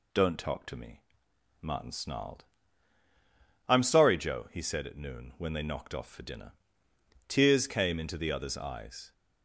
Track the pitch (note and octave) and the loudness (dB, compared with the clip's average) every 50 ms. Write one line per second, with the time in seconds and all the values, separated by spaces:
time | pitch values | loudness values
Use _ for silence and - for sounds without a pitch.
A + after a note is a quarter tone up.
0 | _ _ _ G2 F#2+ F2+ E2 D2+ - D#2 C2+ - - - - B1 A#1 A#1 A1+ - | _ _ _ 4 4 4 2 -2 -4 -4 -4 -4 -6 -12 -12 -12 -12 -14 -16 -20
1 | _ _ _ _ _ _ _ _ _ _ _ _ - D#2 C#2+ - - A#1+ B1+ - | _ _ _ _ _ _ _ _ _ _ _ _ -6 -6 -6 -6 -6 -10 -10 -10
2 | - D#2 C#2 A1 G1+ - - - - _ _ _ _ _ _ _ _ _ _ _ | -8 -8 -8 -8 -8 -10 -14 -16 -20 _ _ _ _ _ _ _ _ _ _ _
3 | _ _ _ _ _ _ _ _ _ _ _ _ _ - B2+ B2+ B2 - - D#3+ | _ _ _ _ _ _ _ _ _ _ _ _ _ 4 4 4 6 6 6 8
4 | D#3 B2+ F#2+ D#2 - D#2 C2+ A#1+ A1 - - F2+ D#2+ - - D2+ C#2 B1 - C#2+ | 8 8 6 4 0 -4 -4 -4 -8 -8 -8 -6 -6 -4 -4 -4 -4 -6 -10 -10
5 | D2 C#2 B1+ A#1+ B1 B1 - - F2 D#2+ D#2 D2+ D2+ D2+ D2 B1 - - - C2+ | -10 -10 -10 -10 -14 -16 -10 -8 -6 -4 -4 -4 -4 -4 -6 -6 -8 -8 -8 -8
6 | A#1+ - - - - - C2 A1 - A#1 - _ _ _ _ _ _ _ _ _ | -8 -10 -16 -16 -12 -12 -12 -12 -14 -18 -20 _ _ _ _ _ _ _ _ _
7 | _ _ _ - _ - - C3+ C#3 C#3 C#3 C3 A#2+ - - A2 F#2+ F2 E2+ D#2+ | _ _ _ -20 _ -2 4 6 8 8 6 6 4 -2 0 2 2 2 2 -2
8 | D#2+ D2+ - D#2 D#2+ D#2 D2 C2+ C2 C#2 - - - C#2+ B1+ A1+ G#1+ A1 - - | -4 -6 -6 -4 -2 -2 -2 -2 -4 -6 -8 -8 -8 -8 -8 -10 -12 -14 -16 -18
9 | - - _ _ _ _ _ _ | -18 -20 _ _ _ _ _ _